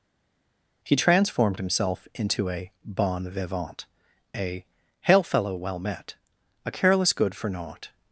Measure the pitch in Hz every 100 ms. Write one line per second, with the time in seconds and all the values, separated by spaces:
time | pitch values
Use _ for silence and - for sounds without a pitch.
0 | _ _ _ _ _ _ _ _ - 139
1 | - 180 202 - 107 92 92 - 95 92
2 | - - 104 - 92 87 92 _ - 95
3 | 98 90 92 98 90 92 82 - - _
4 | _ _ _ - 92 90 _ _ _ _
5 | - 190 - 127 101 92 92 90 101 90
6 | - - _ _ _ _ - - 185 190
7 | 185 - 101 - 107 90 82 80 - _
8 | _